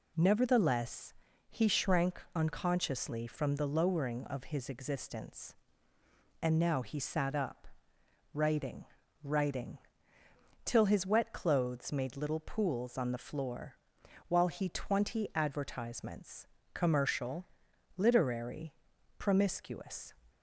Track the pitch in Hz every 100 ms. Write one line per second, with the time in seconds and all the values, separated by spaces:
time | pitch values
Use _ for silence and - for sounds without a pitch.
0 | _ 156 175 214 247 240 165 120 117 -
1 | - - _ _ _ - 220 - - 180
2 | 175 - - 165 160 - 180 180 - 131
3 | - 117 117 - 147 143 147 151 180 180
4 | 127 120 139 135 - 147 - 120 127 139
5 | - 113 - - - - _ _ _ _
6 | _ _ _ _ 165 160 170 143 123 147
7 | - 160 135 143 135 - - - _ _
8 | _ _ _ 143 151 151 139 - - _
9 | _ _ 139 147 147 131 - - _ _
10 | _ _ - _ _ - - 233 202 202
11 | 185 214 - - 175 139 123 123 - 143
12 | 131 139 147 156 - - 202 120 123 -
13 | 123 123 - 147 131 123 127 - _ _
14 | - - - 175 180 - 185 - - 196
15 | 208 226 214 - 151 143 139 - 117 120
16 | 110 87 - - - _ _ - 170 151
17 | 139 - 123 156 - - _ _ _ -
18 | 214 233 135 117 120 - 160 _ _ _
19 | _ _ - 190 202 - - 110 - -
20 | - - - _